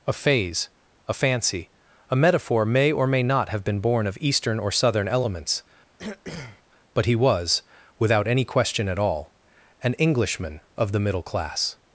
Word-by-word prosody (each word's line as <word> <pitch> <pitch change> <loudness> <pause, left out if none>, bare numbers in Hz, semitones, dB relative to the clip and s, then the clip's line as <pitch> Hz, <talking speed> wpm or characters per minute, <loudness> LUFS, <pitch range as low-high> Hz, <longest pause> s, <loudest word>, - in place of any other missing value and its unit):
A - - +1
phase, 115 - +1 0.4
a - - -1
fancy, 115 -10 0 0.4
a 130 - 0
metaphor 145 -8 +3
may 135 +7 +3
or 130 - +1
may 130 -1 +2
not 130 -1 +1
have 105 -2 -5
been 105 -1 -2
born 115 -1 +1
of 95 - -5
eastern 130 -6 +1
or 105 -2 -3
southern 105 -2 +2
elements, 120 - -1 1.3
but 115 - +1
he 120 0 +3
was, 115 -9 +3 0.4
without 110 -2 +2
any 130 +2 +2
question 115 -3 0
at 95 - -4
all, 105 0 -2 0.5
an 125 0 0
Englishman 115 - 0 0.2
of 110 -4 -1
the 105 - 0
middle 100 -3 -2
class. - - -3
115 Hz, 160 wpm, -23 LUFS, 100-130 Hz, 1.3 s, metaphor